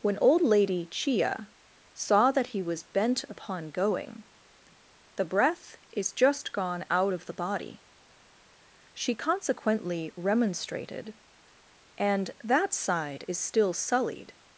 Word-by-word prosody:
When 205 -1 +1
old 330 +10 +6
lady 200 - +3
Chia 220 - -1 0.4
saw 210 +5 +5
that 270 -2 +1
he 215 -6 -4
was 170 -2 -5
bent 235 +6 +1
upon 180 -6 -9
going: 210 - -2 0.9
"The 195 - -1
breath 235 - +1
is 195 -2 -1
just 280 +3 +2
gone 180 -2 -3
out 185 +3 +3
of 180 -2 -5
the - - -9
body," 185 +3 -5 1.1
she 245 - -1
consequently 220 - -1
remonstrated, 205 +2 -2 0.8
"and 200 -1 0
that 275 - +3
side 155 -6 -1
is 180 0 -3
still 210 -5 +2
sullied. 245 +8 -1
205 Hz, 120 wpm, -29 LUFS, 180-245 Hz, 1.1 s, old